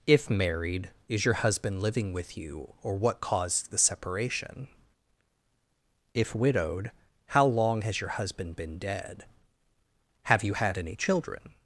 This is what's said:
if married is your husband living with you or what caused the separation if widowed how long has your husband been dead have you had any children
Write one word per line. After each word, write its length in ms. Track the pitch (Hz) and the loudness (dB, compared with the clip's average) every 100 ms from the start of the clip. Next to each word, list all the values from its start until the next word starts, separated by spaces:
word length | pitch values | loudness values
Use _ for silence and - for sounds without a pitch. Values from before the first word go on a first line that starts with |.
| - | 8
if 220 | 147 - | 6 6
married 600 | 101 90 82 85 92 92 - - | 0 2 0 -2 -4 -6 -16 -4
is 180 | 107 | 0
your 100 | 120 | 2
husband 460 | 113 117 98 104 104 | 4 2 2 -4 -2
living 300 | 107 120 101 | -2 -2 -2
with 260 | 90 87 - | -6 -8 -12
you 360 | 80 71 65 - | -10 -12 -14 -10
or 140 | 110 | -6
what 260 | 98 117 - | 0 0 0
caused 500 | - 98 90 - - | -2 0 2 -2 -2
the 60 | 101 | 2
separation 880 | - - 92 92 123 - - - 139 _ _ _ _ _ _ _ _ _ _ _ _ _ _ | 2 2 -6 -4 -4 -6 -8 -14 -16 _ _ _ _ _ _ _ _ _ _ _ _ _ _
if 200 | - 110 | -2 -2
widowed 580 | 110 131 120 80 87 104 - _ _ _ | 2 2 2 -2 -4 -8 -12 _ _ _
how 180 | 139 | 4
long 380 | 139 113 113 113 | 6 4 2 0
has 180 | 107 98 | -2 -4
your 80 | - | -6
husband 440 | - 98 - 90 | -4 -6 -6 -8
been 220 | 82 80 82 | -8 -8 -8
dead 480 | 98 98 - - - _ _ _ _ _ _ _ _ _ | -6 -6 -8 -16 -20 _ _ _ _ _ _ _ _ _
have 200 | - 113 | 4 4
you 120 | 101 | 4
had 220 | 98 107 95 | 0 -2 -2
any 180 | 82 | -8
children 580 | - - 185 - - - _ | -4 0 0 -2 -14 -16 _